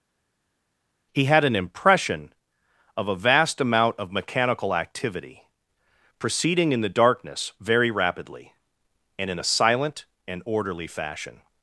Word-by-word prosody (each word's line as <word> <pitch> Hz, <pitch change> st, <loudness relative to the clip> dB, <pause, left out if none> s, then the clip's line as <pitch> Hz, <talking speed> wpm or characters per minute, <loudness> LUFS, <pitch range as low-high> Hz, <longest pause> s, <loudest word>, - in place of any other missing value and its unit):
He 140 Hz, -, +1 dB
had 155 Hz, +2 st, +5 dB
an 125 Hz, -6 st, +2 dB
impression 95 Hz, -, +1 dB, 0.6 s
of -, -, -5 dB
a 100 Hz, -, -2 dB
vast 150 Hz, -, +4 dB
amount 115 Hz, -3 st, +2 dB
of 100 Hz, -3 st, -9 dB
mechanical 120 Hz, +6 st, -2 dB
activity, 65 Hz, -, -6 dB, 0.8 s
proceeding 165 Hz, -1 st, +1 dB
in 120 Hz, -3 st, 0 dB
the 105 Hz, -, -2 dB
darkness 120 Hz, +6 st, +1 dB
very 115 Hz, +3 st, +2 dB
rapidly, 90 Hz, -5 st, -4 dB, 0.6 s
and 95 Hz, -1 st, -4 dB
in 90 Hz, -2 st, -5 dB
a -, -, -8 dB
silent 130 Hz, +7 st, +2 dB, 0.2 s
and 90 Hz, -1 st, -10 dB
orderly 95 Hz, -7 st, -5 dB
fashion. 75 Hz, +1 st, -10 dB
115 Hz, 125 wpm, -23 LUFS, 95-135 Hz, 0.8 s, had